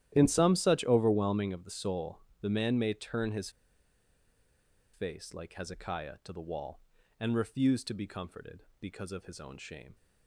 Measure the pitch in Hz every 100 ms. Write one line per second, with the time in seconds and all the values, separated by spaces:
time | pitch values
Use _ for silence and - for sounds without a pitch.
0 | _ 143 143 - 175 185 190 165 - 120
1 | 110 104 101 104 101 90 90 - 101 90
2 | 80 - _ _ 101 107 113 123 110 107
3 | - 117 113 107 95 _ _ _ _ _
4 | _ _ _ _ _ _ _ _ _ _
5 | 95 78 - 85 85 - 85 90 - 85
6 | 76 - - 85 82 78 71 - _ _
7 | _ _ 113 117 110 - 135 127 - 101
8 | 101 98 90 - 85 87 - _ 98 -
9 | 95 92 - 85 69 67 - 73 62 -
10 | _ _